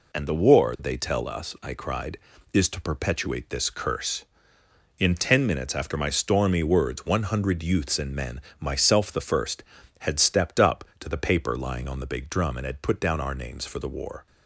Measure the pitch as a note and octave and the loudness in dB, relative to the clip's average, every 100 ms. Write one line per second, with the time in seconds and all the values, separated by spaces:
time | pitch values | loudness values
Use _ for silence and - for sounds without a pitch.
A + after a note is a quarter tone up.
0 | _ C#2+ D2 D#2+ G#2+ C3+ A#1+ A#1+ C2 B1+ | _ -6 -2 2 8 8 6 -2 -6 -4
1 | - C2 B1 - - - - B1 - C2 | -2 -2 -2 -8 -10 -10 -10 -8 -6 -6
2 | B1 - _ - _ - F2+ - - D2 | -6 -12 _ -20 _ 2 2 -2 -6 -2
3 | - - - B1 - B1 - - - A1+ | -2 -2 -2 -6 -6 -4 -4 -4 -4 -4
4 | - - - _ _ _ _ _ _ _ | -4 -8 -12 _ _ _ _ _ _ _
5 | F#2 F2 - C3 B2+ C#2+ B1 C2+ - D2 | 0 2 2 2 2 0 -2 -6 -4 -2
6 | D2 - - G2+ G2 F2 D#2 F2+ C2 B1+ | -2 -2 2 2 4 2 4 4 2 -4
7 | - G#2 G#2 G#2+ G2 F2 D#2+ F2+ C#2+ - | -2 0 0 0 0 0 0 0 0 -4
8 | C#2 C2+ B1+ B1 - - C#2+ C#2 - G#2+ | -2 -4 -6 -8 -14 -8 -4 2 4 4
9 | G2+ - - C#2+ A1+ - - - - _ | 2 -6 0 0 0 -8 -12 -20 -20 _
10 | - D2+ - G2 E2+ - F#2+ - - _ | -2 2 4 4 0 4 4 4 -10 _
11 | - - - F2 B1+ A#1+ C2 A#1+ B1+ C2 | -8 -4 2 2 0 -4 -4 -4 -6 -6
12 | B1+ B1+ C2 - E2 B1 C2 C2+ - A2 | -6 -8 -4 -2 0 -2 -6 -4 -2 0
13 | F2+ D#2 C#2 C2 A#1+ C#2 - C#2 C2 C2 | 0 0 -2 -6 -8 -10 -8 -6 -6 -6
14 | C2 - _ _ | -8 -12 _ _